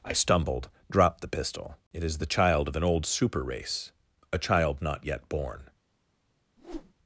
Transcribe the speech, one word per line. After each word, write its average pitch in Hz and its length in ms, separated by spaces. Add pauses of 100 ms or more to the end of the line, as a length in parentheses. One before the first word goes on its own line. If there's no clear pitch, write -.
I - 100
stumbled, 71 560 (200)
dropped 90 320
the 90 60
pistol. - 500 (160)
"It 82 100
is 80 140
the - 80
child 80 420
of 73 80
an 78 80
old 85 220
super - 380
race - 480 (420)
a - 60
child 80 420
not 73 240
yet 69 240
born." 64 420 (1400)